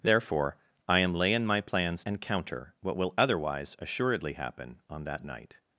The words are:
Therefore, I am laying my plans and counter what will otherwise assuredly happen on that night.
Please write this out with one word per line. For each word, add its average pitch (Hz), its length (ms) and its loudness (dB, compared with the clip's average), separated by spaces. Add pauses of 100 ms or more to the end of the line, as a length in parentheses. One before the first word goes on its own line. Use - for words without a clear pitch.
Therefore, 95 560 2 (300)
I 90 120 6
am 90 160 4
laying 101 300 2
my 104 160 2
plans 87 440 -2
and 104 160 -4
counter 85 600 -4
what 95 140 -2
will 92 220 0
otherwise 76 600 0
assuredly 98 560 -2
happen 62 460 -10 (100)
on 76 140 -8
that 71 200 -6
night. 62 360 -12 (180)